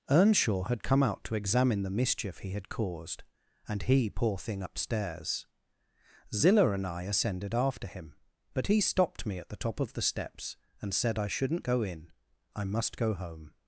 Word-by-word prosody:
Earnshaw 145 - +6
had 120 +4 -2
come 135 +1 +4
out 135 - 0
to 110 - -3
examine 110 +1 +3
the 95 - -3
mischief 105 -2 0
he 95 - -7
had 100 0 -6
caused, 85 -7 -4 0.4
and 105 -2 -3
he 130 -4 +4
poor 110 -1 -1
thing 100 0 -5
upstairs. 95 -3 -3 0.9
Zillah 185 - +6
and 95 -1 -2
I 90 0 -5
ascended 100 0 0
after 125 0 0
him; 80 -5 -12 0.4
but 130 - -1
he 210 +2 +5
stopped 185 -7 +2
me 100 -4 -3
at 85 - -13
the - - -10
top - - -3
of - - -3
the - - -4
steps, - - -2 0.3
and 100 -2 -5
said 115 +3 +2
I 105 - -1
shouldn't 140 +10 -1
go 125 -1 +1
in: 85 -5 -7 0.4
I 105 - -3
must 105 +4 -1
go 115 -2 0
home. 80 -5 -10
105 Hz, 185 wpm, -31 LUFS, 95-125 Hz, 0.9 s, Earnshaw